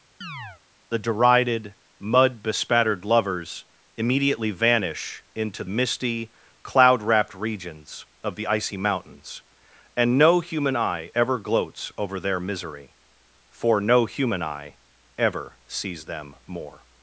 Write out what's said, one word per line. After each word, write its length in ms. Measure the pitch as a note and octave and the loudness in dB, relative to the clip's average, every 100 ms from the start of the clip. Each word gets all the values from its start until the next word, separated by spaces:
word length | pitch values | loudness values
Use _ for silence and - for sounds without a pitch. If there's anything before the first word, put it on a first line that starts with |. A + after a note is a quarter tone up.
| _ _ C6+ C6+ A5 - _ _ _ | _ _ -16 -14 -14 -18 _ _ _
The 80 | A#2 | -4
derided, 760 | A2+ G#2+ A#2+ B2 B2 A#2 G#2 - _ _ | -2 2 6 6 2 -4 -6 -18 _ _
mud 440 | G2+ B2 C3 A#2 | 2 4 4 2
bespattered 600 | G#2+ - - A#2+ A2 G2 | -4 -4 0 2 2 0
lovers 600 | G#2 A#2 G2 F2+ E2 - - _ _ - | 4 4 4 -4 -6 -14 -16 _ _ -4
immediately 560 | A#2 C3+ C#3 C3 A2 | 0 0 0 0 -2
vanish 720 | F#2 A2+ A#2 F2+ D#2+ - - _ | 0 2 2 0 -6 -10 -12 _
into 300 | A2 A2 F#2+ F#2+ | -6 -6 -6 -4
misty, 640 | A2 B2+ - B2 A#2 A2+ _ _ _ | -2 -2 -2 -4 -4 -8 _ _ _
cloud 400 | - C3+ B2+ B2+ | 0 6 8 6
wrapped 320 | G#2+ A2 G#2 | 4 2 2
regions 720 | F#2 A2+ G#2 F2 D#2 D2+ - - _ | -4 -6 -6 -8 -12 -16 -18 -18 _
of 140 | G#2+ F#2+ | -6 -4
the 100 | G2+ | -2
icy 300 | A2 - F#2+ | -2 -2 -2
mountains, 680 | G#2 F#2 D2+ D2 - - _ _ _ - _ - | -2 -2 -6 -20 -18 -18 _ _ _ -20 _ 0
and 200 | A#2+ C3 | 2 6
no 240 | D#3 F3+ | 6 4
human 360 | - D#3 C#3+ C3 | 0 -2 -2 0
eye 340 | G#2+ E2+ E2 | -2 -2 -4
ever 240 | A#2 A#2+ B2 | 0 0 0
gloats 520 | G#2 A2 E2+ - - - | 0 0 0 -8 -12 -6
over 220 | G2+ F#2+ | -6 -4
their 180 | F#2+ F#2 | -2 -2
misery, 560 | F#2 F#2+ E2 D2 C#2 _ _ _ _ _ _ | -4 -6 -8 -12 -16 _ _ _ _ _ _
for 320 | - A#2 G#2 | -2 2 2
no 240 | G#2 B2 | 4 4
human 380 | A2 - B2+ F#2 | 2 -2 -2 -2
eye 340 | D#2+ D2 D2 - _ _ _ - | -4 -8 -12 -18 _ _ _ -2
ever 380 | A2+ F2+ C#2 - _ | -2 0 -10 -18 _
sees 380 | - G2+ E2+ | -8 -8 -10
them 320 | F2 D#2+ D2 C#2 - | -10 -10 -10 -18 -12
more. 380 | F2 D2+ - _ _ | -10 -10 -16 _ _